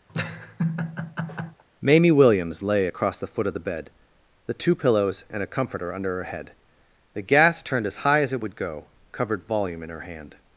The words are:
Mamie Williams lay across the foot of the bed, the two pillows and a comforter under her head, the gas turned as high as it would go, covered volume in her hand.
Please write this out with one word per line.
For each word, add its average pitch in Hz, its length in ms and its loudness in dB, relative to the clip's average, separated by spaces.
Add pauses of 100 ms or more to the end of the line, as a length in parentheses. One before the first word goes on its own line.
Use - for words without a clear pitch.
(1800)
Mamie 165 300 6
Williams 104 500 6
lay 98 260 2
across 95 340 -2
the 92 80 -6
foot 107 180 -4
of 90 80 -2
the 87 60 -6
bed, 82 320 -8 (560)
the 123 60 -6
two - 200 0
pillows 104 560 2
and 101 140 -6
a 90 40 -6
comforter 90 460 -6
under 95 240 -4
her 92 60 -6
head, 78 300 -10 (600)
the 104 80 -6
gas 151 400 4
turned 117 240 -2
as 95 120 -4
high 147 240 2
as 131 120 -2
it 123 60 -4
would 107 160 -8
go, 80 300 -8 (260)
covered 107 340 -4
volume 90 380 -4
in 80 60 -12
her 80 100 -12
hand. 78 380 -14 (180)